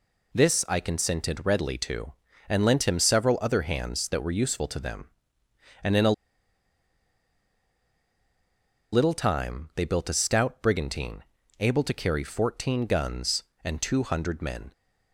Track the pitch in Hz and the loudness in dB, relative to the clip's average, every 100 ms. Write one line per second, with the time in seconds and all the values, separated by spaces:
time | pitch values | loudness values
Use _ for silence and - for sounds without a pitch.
0 | _ _ _ 104 165 - - 90 - 82 | _ _ _ 4 4 4 0 -2 0 -2
1 | - 82 - 76 82 104 69 65 - 60 | -2 -2 -2 -2 0 0 0 -4 -4 -6
2 | 57 - _ _ - 101 107 135 - 87 | -8 -14 _ _ -2 2 4 4 2 2
3 | - 113 123 120 117 117 76 69 60 60 | 4 4 4 0 0 0 0 -4 -4 -6
4 | - 82 80 90 127 - 73 - 65 55 | -4 -2 -2 -2 -2 -2 -4 -4 -8 -10
5 | - _ _ _ _ _ - - 98 101 | -16 _ _ _ _ _ -20 -6 2 4
6 | 110 107 _ _ _ _ _ _ _ _ | 4 2 _ _ _ _ _ _ _ _
7 | _ _ _ _ _ _ _ _ _ _ | _ _ _ _ _ _ _ _ _ _
8 | _ _ _ _ _ _ _ _ _ 113 | _ _ _ _ _ _ _ _ _ 2
9 | 156 165 117 73 62 62 78 - 85 87 | 4 2 0 0 -4 -8 -8 -4 0 0
10 | - 78 - 110 127 - 113 90 69 - | 0 -2 2 2 2 0 0 0 -2 -6
11 | 62 52 - _ _ _ 110 131 139 - | -8 -10 -18 _ _ _ 0 0 -2 -2
12 | 95 76 69 - 113 - - 123 117 90 | 0 -2 -4 -2 -2 -2 -4 -2 0 0
13 | 65 62 - - _ _ 82 78 - 131 | 0 -4 -4 -4 _ _ -6 -4 0 0
14 | 123 82 82 78 76 60 52 _ _ _ | 0 -2 -2 -4 -6 -8 -12 _ _ _
15 | _ | _